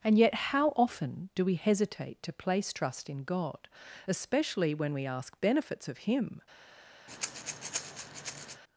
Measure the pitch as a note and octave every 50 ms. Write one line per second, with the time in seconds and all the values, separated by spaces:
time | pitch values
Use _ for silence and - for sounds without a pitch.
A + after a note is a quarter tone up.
0 | - A3 G#3+ G#3+ A3+ - - - - - - C#4 D4 D4+ - - A#3+ A#3+ - -
1 | D#3 B2+ A#2+ - F3 F#3+ _ F#3+ F#3 F#3+ F#3 D#3 - G#3+ G#3+ G3 G#3 F#3+ - -
2 | C3 C3+ - _ - - - - - F#3 F3+ G3 G3 - - - C#3+ C3 B2 -
3 | - - C#3+ C#3 C3+ - F3+ F#3 E3+ C#3+ - - - - _ - - - - -
4 | - - F#3 - - _ - C#4+ D#4 - - G#3 F3 D#3 D3+ D3+ D3+ D3 D3 C3+
5 | C3+ C3+ B2+ B2+ C3 - - _ - G3 B3+ D#4 - - - - - - C3 -
6 | - G3+ A#3+ C#4+ G#3 - - - _ - - - - - - - - - - -
7 | - - - - - - - - - - - - - - - - - - - -
8 | - - - - - - - - - - - - - _ _